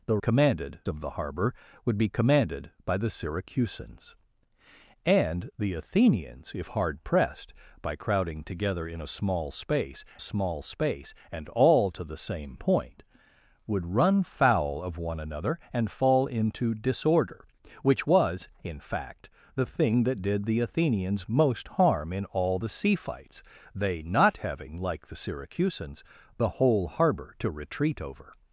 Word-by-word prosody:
The 110 -2 +2
commanded 120 +5 +2
of 75 - -4
the 70 -3 -6
harbour - - -2 0.3
would 115 -4 0
be 110 -1 +3
commanded 130 +8 +2 0.2
by 90 - +1
the 115 +2 -1
Syracusans; 115 +3 -5 0.9
and 85 +3 +3
the 100 -4 -1
Athenians, 110 - +2
if - - -6
hard - - -2
pressed, - - +1 0.3
by - - -4
crowding 85 -6 -1
together 95 -2 -3
in 85 0 -9
a 75 - -8
small 90 -5 -2
space 70 - -3
small 90 -7 -3
space - - -4 0.2
and 80 -3 -8
all - - +6
to - - -8
the - - -10
same 70 -4 -7
point, - - -1 0.6
would 95 -4 -3
run 190 - +5
foul 100 - +3
of 90 -2 -7
one 85 -1 -5
another 80 - -4
and 115 -4 0
fall 130 +2 +4
into 115 -1 -1
disorder, 135 +8 +1 0.4
which 135 -1 +3
was, 150 - +4 0.2
in 80 -5 -8
fact, - - -8 0.2
the 130 -1 0
thing 120 +1 +2
that 125 -6 -1
did 100 +1 -1
the 115 +1 +2
Athenians 100 - 0
most 130 0 +2
harm 75 +3 +3
in 100 +1 -3
all 95 0 0
the 115 +3 -4
sea 205 - +2
fights, - - -9 0.3
they 95 -4 -2
not 80 +3 +4
having, 80 +4 -7
like 90 -4 -4
the - - -14
Syracusans, 75 - -4 0.3
the - - +2
whole 110 -9 +3
harbour 75 - 0
to - - -1
retreat 145 - -3
over. 70 - -11
100 Hz, 150 wpm, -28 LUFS, 85-125 Hz, 0.9 s, all